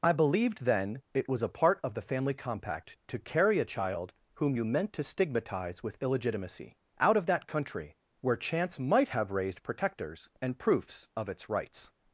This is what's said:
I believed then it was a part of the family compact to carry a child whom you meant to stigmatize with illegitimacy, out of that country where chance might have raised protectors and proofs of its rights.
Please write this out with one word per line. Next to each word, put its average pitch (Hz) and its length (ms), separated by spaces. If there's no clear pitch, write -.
I 170 100
believed 160 520
then 110 380
it 131 160
was 127 140
a - 120
part 180 280
of 120 100
the 110 80
family 135 320
compact 107 720
to 120 140
carry 190 400
a 117 120
child 92 420
whom 143 220
you 117 100
meant 147 300
to 147 100
stigmatize 113 800
with 107 180
illegitimacy, 110 760
out 208 180
of 175 80
that 175 220
country - 500
where 123 160
chance 170 420
might 190 300
have 107 200
raised 95 320
protectors - 680
and 127 160
proofs - 600
of 107 100
its - 220
rights. - 420